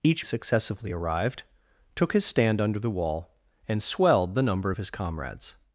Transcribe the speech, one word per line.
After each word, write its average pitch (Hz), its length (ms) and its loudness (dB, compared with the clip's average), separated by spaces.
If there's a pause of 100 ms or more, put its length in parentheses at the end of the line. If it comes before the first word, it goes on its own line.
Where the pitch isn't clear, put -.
Each 160 220 2
successively - 680 -2
arrived, 85 520 -2 (520)
took - 180 0
his 208 120 2
stand 110 340 2
under 104 200 0
the 113 100 -2
wall 82 400 -4 (380)
and 107 160 0
swelled 104 500 4
the 131 80 2
number 95 300 0
of 92 80 -2
his 98 120 -6
comrades. 78 680 -8 (200)